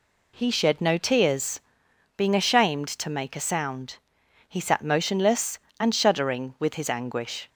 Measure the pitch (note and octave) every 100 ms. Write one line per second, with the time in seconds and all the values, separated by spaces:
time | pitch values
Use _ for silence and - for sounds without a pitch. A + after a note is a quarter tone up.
0 | _ _ _ - A#3+ - D#3+ D3+ E3 E3+
1 | - B3+ E3+ C3+ - - _ _ _ _
2 | _ - G3+ G3 - B3 G3+ C#3+ D3 -
3 | D#3+ D3 C3+ D3+ - E3+ C#3+ C3 B2+ -
4 | _ _ _ _ _ F#3 - D#3+ D3+ D3+
5 | - F#3+ G3 A#3+ - - _ _ A3+ A3
6 | G#3+ E3 C#3 B2+ C3 - D3+ D#3+ C#3+ A#2+
7 | B2 A#2+ A#2 - -